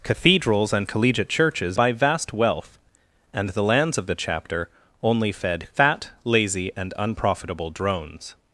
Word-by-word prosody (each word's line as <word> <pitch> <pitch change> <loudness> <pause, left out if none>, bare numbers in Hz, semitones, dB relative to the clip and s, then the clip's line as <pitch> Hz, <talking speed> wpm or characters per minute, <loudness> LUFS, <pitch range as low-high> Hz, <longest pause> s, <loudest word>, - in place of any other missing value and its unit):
Cathedrals 115 - +4
and 100 -2 0
collegiate 120 +4 +1
churches 140 - +1
by 120 +3 +4
vast 140 +6 0
wealth, 110 - -1 0.5
and 100 0 -3
the 100 +2 -2
lands 145 +9 +3
of 90 - -4
the - - -2
chapter, - - -4 0.3
only 110 -2 +1
fed 85 -4 -4
"fat, - - +3
lazy, 100 -5 +1
and 95 -1 -7
unprofitable 95 -5 -3
drones." 90 -2 -6
105 Hz, 140 wpm, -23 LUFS, 95-120 Hz, 0.5 s, Cathedrals